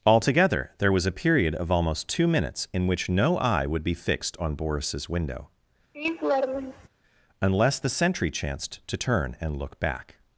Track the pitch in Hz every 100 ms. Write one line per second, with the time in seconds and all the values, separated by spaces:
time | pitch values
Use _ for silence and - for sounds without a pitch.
0 | 107 113 - 135 185 73 - _ 101 95
1 | 90 - 160 160 82 80 85 87 82 76
2 | - - 170 160 69 - - 92 92 90
3 | - 92 131 180 123 87 69 82 85 82
4 | - 73 - - 80 73 78 73 - 76
5 | 80 85 76 62 - _ _ _ _ 294
6 | 320 330 294 269 262 269 262 - - _
7 | _ _ _ _ 95 95 123 - 127 -
8 | 170 180 85 - 73 69 - - - -
9 | - 110 65 - 80 71 69 - 80 62
10 | - - _